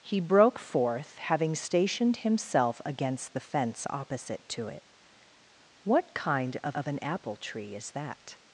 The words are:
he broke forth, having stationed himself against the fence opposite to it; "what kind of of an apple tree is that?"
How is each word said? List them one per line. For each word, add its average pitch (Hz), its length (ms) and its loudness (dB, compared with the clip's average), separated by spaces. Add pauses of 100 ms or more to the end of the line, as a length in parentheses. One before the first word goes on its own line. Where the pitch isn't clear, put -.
he - 180 -2
broke 196 380 8
forth, 123 600 -2
having 160 360 0
stationed 202 640 2
himself 143 680 2
against 131 480 -4
the - 60 -2
fence 123 500 -4
opposite - 580 -8
to 113 180 -8
it; - 160 -12 (1000)
"what 262 300 2
kind 131 500 0
of 143 140 -2
of 147 140 -4
an 143 100 -4
apple 143 380 -6
tree 104 400 -10
is - 160 -12
that?" - 440 -10 (180)